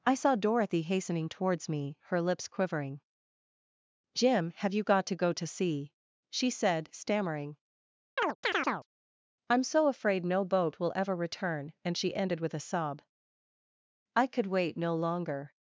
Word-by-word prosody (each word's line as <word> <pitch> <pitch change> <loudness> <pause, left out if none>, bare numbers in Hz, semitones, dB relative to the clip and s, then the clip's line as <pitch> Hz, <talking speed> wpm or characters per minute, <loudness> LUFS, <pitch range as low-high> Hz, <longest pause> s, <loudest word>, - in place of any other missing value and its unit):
I 250 +2 +5
saw 270 0 +4
Dorothy 210 -5 +2
hastening 175 -2 -1
towards 185 -2 -1
me, 145 -2 -4
her 180 - +1
lips 175 0 0
quivering. 150 -7 -3 1.1
"Jim, 230 -9 +4
have 200 -1 -1
you 215 +1 +1
got 195 -2 +5
to 195 - -2
go 175 0 +2
to 170 0 -4
sea?" 155 -4 -2 0.4
she 255 -2 +2
said 180 -10 +1
stammering. 155 -8 -2 1.9
"I'm 245 +2 +5
so 310 +2 +4
afraid 205 -8 +1
no 185 +3 +2
boat 180 -5 +1
will 170 -2 0
ever 190 0 0
return," 165 -3 -4
and 175 -1 -2
she 185 -2 0
ended 190 -4 0
with 165 0 -3
a 155 - -4
sob. 150 -3 -3 1.1
I 240 +3 +6
could 240 -5 -1
wait 185 -4 0
no 170 0 0
longer. 165 -4 -3
180 Hz, 150 wpm, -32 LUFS, 160-200 Hz, 1.9 s, I